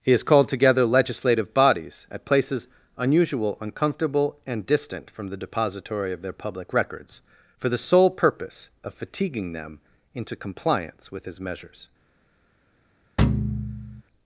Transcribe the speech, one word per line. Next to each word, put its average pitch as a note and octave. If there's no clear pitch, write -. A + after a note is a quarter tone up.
He C3
has A#2+
called C#3
together B2+
legislative A#2+
bodies G2
at -
places C#3
unusual, B2+
uncomfortable, C#3+
and A2+
distant -
from G2+
the F#2+
depository G2
of E2+
their F#2
Public F#2
Records, -
for B2
the A#2+
sole F#3
purpose -
of -
fatiguing A#2
them D#2
into A#2
compliance G2
with F#2
his F2+
measures. F2+